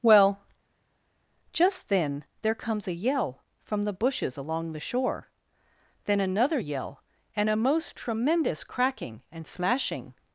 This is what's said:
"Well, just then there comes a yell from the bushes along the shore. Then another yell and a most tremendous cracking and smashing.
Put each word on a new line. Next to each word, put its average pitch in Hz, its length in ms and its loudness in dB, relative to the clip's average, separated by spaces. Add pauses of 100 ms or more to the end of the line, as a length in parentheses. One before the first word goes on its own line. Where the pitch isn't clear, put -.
"Well, 202 400 6 (1080)
just - 380 0
then 147 360 0 (180)
there 220 120 2
comes 214 320 -2
a 185 60 -2
yell 185 500 -2 (200)
from 208 220 -2
the 208 80 0
bushes 185 440 -2
along 160 360 -4
the 156 60 -6
shore. 214 520 -2 (720)
Then 202 160 2
another 220 380 2
yell 139 460 -6 (340)
and 214 120 0
a 214 60 0
most 269 400 0
tremendous 254 720 -2
cracking 226 580 -4 (100)
and 165 140 -10
smashing. 180 720 -4 (180)